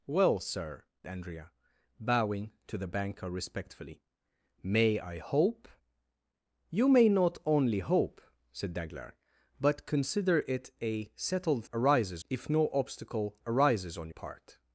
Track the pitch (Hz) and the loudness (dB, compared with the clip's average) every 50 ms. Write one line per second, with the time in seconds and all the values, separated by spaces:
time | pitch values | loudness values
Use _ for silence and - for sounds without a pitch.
0 | _ - 143 185 196 165 113 92 - - - 98 82 78 71 - _ _ _ _ | _ -2 0 2 4 4 4 2 -2 -6 -6 -6 -6 -6 -10 -12 _ _ _ _
1 | - 82 95 92 87 90 82 80 80 - _ _ _ _ _ _ _ _ _ _ | -12 -10 -10 -8 -8 -8 -10 -12 -14 -16 _ _ _ _ _ _ _ _ _ _
2 | 113 117 120 120 110 104 104 101 104 107 _ _ _ - - 95 92 87 85 101 | -2 0 0 0 0 0 -2 -4 -6 -10 _ _ _ -10 -8 -6 -6 -4 -4 -4
3 | 98 101 98 - - 92 90 92 - - _ 101 90 - - - 78 78 80 _ | -4 -4 -6 -8 -8 -8 -6 -6 -8 -8 _ -10 -10 -10 -16 -16 -16 -16 -16 _
4 | _ _ _ _ _ _ _ _ _ _ _ _ - 95 101 113 113 110 107 98 | _ _ _ _ _ _ _ _ _ _ _ _ -4 0 2 2 4 4 2 0
5 | - 87 87 82 - - - 143 170 226 226 _ - - - _ _ _ _ _ | -4 -6 -10 -10 -8 -2 2 2 2 2 0 _ -20 -20 -20 _ _ _ _ _
6 | _ _ _ _ _ _ _ _ _ _ _ _ _ _ - 185 254 277 262 254 | _ _ _ _ _ _ _ _ _ _ _ _ _ _ 0 2 4 6 8 8
7 | 233 220 202 196 185 170 175 - _ 156 156 147 135 120 107 98 85 101 180 175 | 8 8 6 6 4 2 0 -2 _ 2 4 4 4 4 2 0 0 2 2 2
8 | 107 76 _ - _ _ _ _ _ _ _ - - 92 85 87 82 78 80 69 | 2 0 _ -16 _ _ _ _ _ _ _ -8 -6 -6 -4 -6 -8 -8 -10 -12
9 | 60 57 - _ _ _ _ _ _ _ _ _ 131 143 147 - _ - 156 143 | -14 -14 -18 _ _ _ _ _ _ _ _ _ 0 0 0 0 _ -2 -2 -2
10 | 135 - - 208 190 185 175 156 - - 131 127 - - _ _ 120 113 110 110 | 0 -2 -4 -2 0 2 2 0 0 -2 -4 -6 -6 -12 _ _ -4 -4 -2 -4
11 | 107 - _ - - - 185 185 180 165 147 120 107 - - 117 120 139 147 131 | -6 -8 _ -10 -6 -4 -4 -2 0 0 0 0 -2 -6 -4 0 4 4 4 4
12 | 107 90 90 82 - _ 131 120 - - 151 156 156 - - 139 127 - - - | 2 0 -4 -10 -6 _ -6 -6 -2 -2 0 2 0 2 0 -2 -2 -2 -8 -14
13 | 120 - - 110 104 104 - _ _ 117 117 131 143 147 120 98 92 87 82 85 | -12 -6 -4 -4 -4 -4 -6 _ _ -2 0 2 4 2 2 0 -2 -6 -8 -8
14 | 82 80 80 - - 76 - - _ - - _ _ _ | -10 -10 -10 -10 -12 -12 -12 -14 _ -20 -20 _ _ _